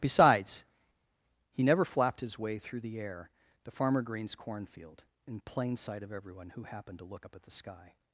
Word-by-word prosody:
Besides, 110 -8 +7 0.9
he 130 - -2
never 160 +7 +6
flapped 130 -4 +1
his 120 -6 -8
way 110 -1 -4
through 120 +3 -9
the 115 -1 -9
air 90 -5 -10 0.3
to - - -14
Farmer 135 0 +2
Green's 110 -2 -6
cornfield, 95 -7 -12 0.2
in 110 - -10
plain 125 +4 -4
sight 105 -3 -7
of 100 - -14
everyone 95 -3 -12
who 110 +6 -13
happened 100 -5 -13
to 90 - -15
look 100 +3 -15
up - - -19
at - - -20
the - - -26
sky. - - -6
110 Hz, 190 wpm, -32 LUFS, 100-125 Hz, 0.9 s, Besides